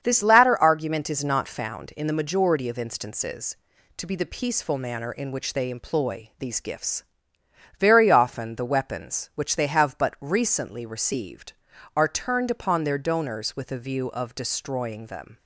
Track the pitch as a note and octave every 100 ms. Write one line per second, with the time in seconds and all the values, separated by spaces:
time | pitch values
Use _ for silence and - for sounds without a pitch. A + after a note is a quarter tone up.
0 | A#3+ A#3+ G#3 A3 B3+ A#3+ D#3+ D#3 D#3 D#3
1 | D3 C#3+ C#3+ C3+ - - A2 D#2+ - -
2 | D3+ D#3 D3+ F#3+ F#3 D#3 B2 A#2 A#2 -
3 | G#2+ - D#2 - - - _ _ _ -
4 | E3+ F3+ E3+ - B3 - - C#3 B2+ A#2
5 | A#2 - C#3 C3 - C#3 B2+ A#2+ - D#3+
6 | B2+ F#2+ - _ B2+ - - D#2+ - -
7 | _ _ _ _ _ _ - - G3+ A3+
8 | A3 C3+ B2 - A2+ A2+ B2 C3+ - F#2
9 | F2 - - - C#3+ - C#3+ D#3 D3 -
10 | C3+ - C#3 G3+ A#3+ - C3 A#2+ A2+ A2
11 | - C3+ F#2 A#1+ - _ _ - - -
12 | D#3+ - - B3 B3 A#3 - E3+ D3+ C#3+
13 | C#3 E3 C#3+ A2 G#2+ - C3 C3 B2+ C3
14 | B2+ - A#2+ - A#2+ - - B2+ A#2+ A2
15 | A2+ F#2 - A2+